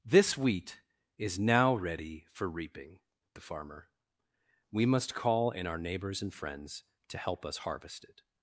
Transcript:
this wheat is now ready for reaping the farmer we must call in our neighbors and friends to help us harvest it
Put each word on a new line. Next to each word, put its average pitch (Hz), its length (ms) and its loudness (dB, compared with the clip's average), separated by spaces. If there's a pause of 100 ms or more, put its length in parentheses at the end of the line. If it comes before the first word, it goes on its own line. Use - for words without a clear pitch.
this 180 320 6
wheat 120 440 -2 (360)
is 95 220 -4
now 120 360 6
ready 80 540 -6
for - 180 -6
reaping 80 540 -10 (340)
the - 40 -18
farmer 76 500 -10 (800)
we 110 140 4
must 127 280 2
call 117 380 2
in 90 140 -6
our 82 120 -2
neighbors 95 440 -4
and 101 120 -6
friends 73 500 -10 (260)
to - 80 -10
help - 280 -6
us 76 120 -8
harvest 73 460 -8
it - 180 -20 (220)